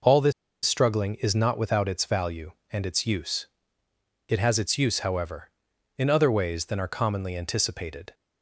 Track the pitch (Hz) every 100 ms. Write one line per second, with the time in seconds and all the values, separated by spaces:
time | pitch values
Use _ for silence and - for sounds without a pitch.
0 | - 143 143 - _ _ - - 123 107
1 | 101 107 113 101 113 110 110 107 98 92
2 | - 98 87 82 78 - _ 104 95 -
3 | 113 98 - - - _ _ _ _ _
4 | _ _ - 107 117 113 98 - 135 -
5 | 101 92 82 78 - _ _ _ _ -
6 | 135 151 147 107 87 85 - 101 92 -
7 | 110 101 95 90 87 113 - - 85 71
8 | - - _ _